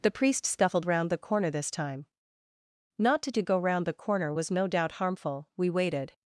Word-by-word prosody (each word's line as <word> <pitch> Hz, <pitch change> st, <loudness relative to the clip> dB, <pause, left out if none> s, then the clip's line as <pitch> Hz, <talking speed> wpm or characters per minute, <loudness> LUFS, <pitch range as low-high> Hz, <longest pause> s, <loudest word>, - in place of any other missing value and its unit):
The 215 Hz, -, +4 dB
priest 265 Hz, +4 st, +2 dB
scuffled 180 Hz, -3 st, +2 dB
round 170 Hz, 0 st, +2 dB
the 175 Hz, -, +2 dB
corner 185 Hz, -1 st, 0 dB
this 150 Hz, -1 st, -2 dB
time. 145 Hz, -4 st, -6 dB, 0.9 s
Not 255 Hz, +8 st, +4 dB
to 270 Hz, -, -3 dB
to 220 Hz, -3 st, +1 dB
go 190 Hz, 0 st, +2 dB
round 180 Hz, -1 st, +1 dB
the 165 Hz, -, -1 dB
corner 180 Hz, -4 st, -1 dB
was 160 Hz, +1 st, -2 dB
no 190 Hz, 0 st, +1 dB
doubt 165 Hz, -3 st, 0 dB
harmful. 155 Hz, -6 st, -4 dB
We 180 Hz, -1 st, +1 dB
waited. 175 Hz, -7 st, -1 dB
180 Hz, 200 wpm, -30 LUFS, 160-195 Hz, 0.9 s, The